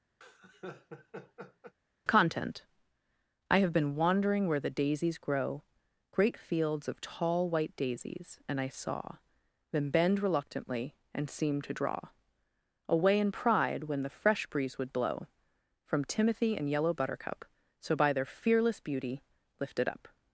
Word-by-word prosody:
Content. - - +4 0.9
I 185 - +8
have 185 -4 +3
been 145 -4 +2
wandering 200 +4 +3
where 150 -3 +1
the - - -1
daisies 150 +4 0
grow, 140 +1 -2 0.5
Great 200 +5 +3
fields 155 -3 -2
of - - -6
tall, 175 +1 0
white 160 -2 -1
daisies, 140 +7 -6
and 140 -2 -2
I 130 - -2
saw - - -7 0.5
Them 145 -2 0
bend 175 +6 +4
reluctantly, 145 -7 -2 0.2
and 145 -1 -3
seem 145 -2 -1
to - - -6
draw - - -2 0.9
Away 190 +5 +5
in 205 -1 +2
pride 220 -7 +2
when 145 -2 -2
the 135 0 -4
fresh 210 +5 +2
breeze 135 -3 -3
would 130 0 -5
blow 125 -1 -1 0.6
From 145 -2 -1
timothy 225 - +2
and 145 -5 -3
yellow 150 +3 +2
buttercup, 135 -3 -4 0.4
So - - -1
by 145 -1 +5
their 135 -1 -1
fearless 230 -1 +2
beauty 135 -2 -5 0.4
lifted - - -1
up. - - -12
155 Hz, 135 wpm, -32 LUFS, 140-190 Hz, 0.9 s, I